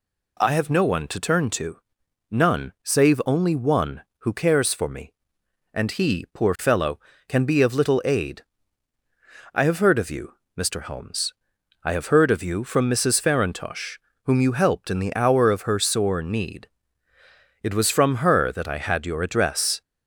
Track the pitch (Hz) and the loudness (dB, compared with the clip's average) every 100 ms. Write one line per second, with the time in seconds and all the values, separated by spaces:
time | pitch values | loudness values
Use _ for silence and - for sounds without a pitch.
0 | _ _ _ _ 113 151 147 156 175 85 | _ _ _ _ 2 2 2 0 2 0
1 | 73 95 - 170 131 - 80 - _ _ | -4 -8 -2 0 0 -4 -8 -10 _ _
2 | _ _ _ 110 170 85 67 _ - 143 | _ _ _ 0 2 2 -4 _ -2 4
3 | 143 135 - 147 180 151 123 143 76 67 | 4 4 2 0 0 0 2 2 0 -6
4 | _ _ - 104 170 151 127 - 76 67 | _ _ -6 0 2 2 2 -2 -4 -6
5 | - _ _ _ _ _ _ - 107 - | -14 _ _ _ _ _ _ -4 -4 0
6 | 185 90 - - 107 90 - 110 76 73 | 0 0 -4 0 0 2 0 2 0 -4
7 | _ _ - 131 131 156 123 127 143 135 | _ _ -4 0 2 2 2 2 0 0
8 | - 131 71 - _ _ _ _ _ _ | 0 -2 -4 -12 _ _ _ _ _ _
9 | _ _ _ - - - 143 170 202 131 | _ _ _ -20 -8 0 0 4 2 2
10 | 90 69 - _ _ - 92 82 - 65 | 0 -8 -10 _ _ -6 -6 -6 -10 -12
11 | - - - _ _ _ _ _ - 87 | -10 -6 -6 _ _ _ _ _ -4 -4
12 | - 151 151 95 90 90 127 - 123 123 | 2 4 4 0 -2 -6 -2 0 0 0
13 | 131 - 160 143 95 85 - - - - | 0 0 0 0 -2 -4 -12 -10 -12 -14
14 | _ _ - 131 131 123 185 98 - 92 | _ _ -2 2 2 2 0 0 -4 -4
15 | 98 - 123 131 117 101 - 104 - 117 | -2 0 2 4 4 2 -2 -2 0 0
16 | 101 90 82 110 90 - - _ _ _ | 0 -2 -4 -6 -6 -10 -20 _ _ _
17 | _ _ - _ _ _ 107 104 107 - | _ _ -20 _ _ _ -4 0 2 4
18 | 139 123 170 120 65 76 78 73 85 85 | 2 2 2 2 0 -4 -6 -6 -4 -4
19 | 82 80 90 117 85 - - - _ _ | -2 -4 -2 0 0 0 -4 -4 _ _